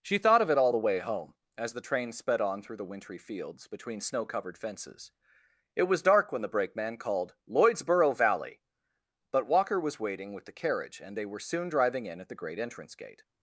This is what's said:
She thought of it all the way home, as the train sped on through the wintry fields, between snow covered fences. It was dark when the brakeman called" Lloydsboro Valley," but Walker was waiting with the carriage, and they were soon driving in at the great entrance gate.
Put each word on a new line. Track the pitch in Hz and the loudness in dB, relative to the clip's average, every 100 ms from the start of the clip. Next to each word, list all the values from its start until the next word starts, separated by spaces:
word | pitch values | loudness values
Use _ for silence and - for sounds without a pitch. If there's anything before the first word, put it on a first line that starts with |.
She | - 202 | -2 2
thought | 220 226 | 6 6
of | 185 | 6
it | 139 | 6
all | 127 | 6
the | 117 | 4
way | 107 95 | 2 2
home, | 87 101 73 _ _ - | 0 -6 -6 _ _ -8
as | 117 | -8
the | 120 | -8
train | - 131 120 | -4 -4 -4
sped | 113 - 117 | -6 -2 0
on | 101 98 | 0 -2
through | 98 107 | -8 -10
the | |
wintry | 95 98 - 90 | -10 -10 -12 -16
fields, | - 101 76 87 - | -10 -8 -8 -12 -14
between | 104 - 107 | -12 -10 -8
snow | - 127 | -4 -4
covered | 110 113 92 87 | -4 -6 -6 -8
fences. | 110 95 - - - _ _ _ _ _ _ | -10 -10 -16 -16 -20 _ _ _ _ _ _
It | - | -2
was | 180 190 | 0 2
dark | 185 208 196 | 6 4 4
when | 123 | -4
the | 104 | -2
brakeman | 107 95 - 110 113 | -2 -2 -4 -6 -6
called" | 117 98 104 _ _ | -2 -2 -2 _ _
Lloydsboro | 123 220 214 139 180 151 | 4 4 4 0 4 4
Valley," | 123 113 90 64 - _ _ _ _ _ _ _ | 4 4 4 -4 -14 _ _ _ _ _ _ _
but | 131 | -2
Walker | 117 170 190 196 | 4 2 4 0
was | 151 - | -2 -2
waiting | 107 95 98 | -4 -4 -8
with | 101 | -12
the | - | -14
carriage, | - 165 107 69 - | -4 -2 -2 -4 -12
and | 76 104 | -10 -8
they | |
were | 104 101 | -6 -8
soon | - 170 175 | -6 -6 -2
driving | 151 123 127 | 2 2 0
in | 104 85 | -8 -12
at | 92 | -12
the | 123 | -10
great | 82 87 | -8 -6
entrance | 117 - 76 | -8 -8 -18
gate. | - 52 50 _ _ | -16 -16 -18 _ _